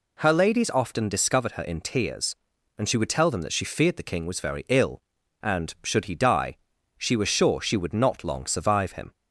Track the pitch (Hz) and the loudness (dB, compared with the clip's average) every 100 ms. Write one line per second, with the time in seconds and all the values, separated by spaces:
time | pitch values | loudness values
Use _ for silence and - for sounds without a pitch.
0 | _ - 156 160 196 226 226 131 123 - | _ 0 2 4 4 4 2 0 0 -2
1 | 107 98 - 131 117 - 82 82 - 135 | -2 0 2 2 0 -6 -6 -6 -2 -2
2 | 85 52 - - _ _ _ - 104 113 | -2 -2 -6 -8 _ _ _ -6 -2 0
3 | 107 - 170 104 76 - - - 165 - | 0 2 2 2 -4 -4 -6 0 0 0
4 | - 87 82 92 78 71 - 131 87 65 | -6 -6 -4 -4 -4 -6 0 2 2 -4
5 | _ _ _ _ 107 92 80 - - 113 | _ _ _ _ -2 -2 -2 -8 -2 -2
6 | - 82 127 87 65 - _ _ _ _ | -2 0 2 2 0 -8 _ _ _ _
7 | - 120 98 - 165 71 - 110 85 104 | -2 0 2 4 2 2 0 -2 0 0
8 | 127 - 85 67 67 - 107 104 92 - | 0 0 -6 -6 -4 -2 2 2 0 -6
9 | 50 _ _ | -14 _ _